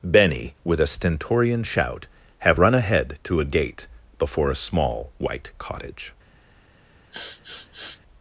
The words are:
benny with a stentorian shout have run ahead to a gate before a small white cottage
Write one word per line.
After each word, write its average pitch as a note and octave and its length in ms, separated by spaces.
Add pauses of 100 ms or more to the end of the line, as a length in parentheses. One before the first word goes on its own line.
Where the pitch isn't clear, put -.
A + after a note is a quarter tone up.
benny D#2+ 600
with E2 160
a D2+ 80
stentorian A#2 720
shout B1+ 460 (320)
have E2+ 200
run G2+ 160
ahead F#2 520
to E2+ 160
a C#2+ 40
gate C#2+ 420 (300)
before D2 320
a C2+ 60
small A#1+ 640
white - 420
cottage - 540 (2000)